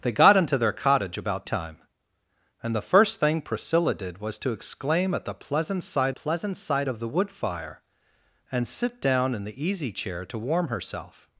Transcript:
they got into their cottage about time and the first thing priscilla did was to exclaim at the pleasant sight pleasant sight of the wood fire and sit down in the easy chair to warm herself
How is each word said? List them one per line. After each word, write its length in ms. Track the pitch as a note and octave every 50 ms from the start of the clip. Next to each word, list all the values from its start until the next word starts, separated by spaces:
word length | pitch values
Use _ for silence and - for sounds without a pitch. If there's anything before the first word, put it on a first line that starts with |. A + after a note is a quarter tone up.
they 100 | - B2+
got 260 | G#2+ C3+ D#3 F#3+ G3+
into 200 | G3 F3+ - D3
their 160 | B2 A#2 G#2+ -
cottage 440 | - - C#3 C#3 C3 G2+ F2+ -
about 280 | G#2+ F#2 G#2 F#2+ F#2+
time 360 | - - - F#2 E2 D#2+ D#2+ - _ _ _ _ _ _ _ _ _ _ _ _ _ _ _ _
and 120 | - A#2+ A2+
the 80 | G#2+
first 360 | - - - G3 A3 - - -
thing 220 | - D3+ D#3+ D#3+
priscilla 540 | - - A2+ G#2 - - - E3+ E3+ C#3+ G#2
did 240 | - G2+ F#2 F2 F#2+
was 180 | G#2 A2 G#2+ -
to 140 | - C3
exclaim 640 | A2+ G#2+ - - - _ - C#3 D#3 F3 F#3 F#3+ E3+
at 100 | A2+ -
the 100 | - G2+
pleasant 500 | _ - - C#3 D3+ D#3+ - G3 F#3 -
sight 320 | - - C#3+ C3 C3+
pleasant 480 | B2+ - - D3 E3 E3 - G3+ F#3+
sight 300 | - - - C#3+ C#3 C#3+
of 120 | C#3 B2 G#2+
the 100 | A#2 A2+
wood 220 | B2+ E3+ G3+ G3
fire 520 | - - - G2 F2 E2 D#2+ - - - _ _ _ _ _ _ _ _ _ _ _ _ _ _
and 160 | - B2 A#2+
sit 340 | - - - A#3 B3 - _
down 320 | - C#3 C3 B2+ B2+ C3 B2+
in 120 | G#2 G2+
the 180 | G#2 G#2+ B2 D3
easy 300 | F3+ G3+ F3 D#3+ A#2 G2
chair 320 | - - G2+ F2 F2 F#2
to 120 | - -
warm 300 | A2 A2 C3 D#3+ F3 F3
herself 600 | C3 A#2+ F#2+ - - - F2 D#2 F#2 - - - _ _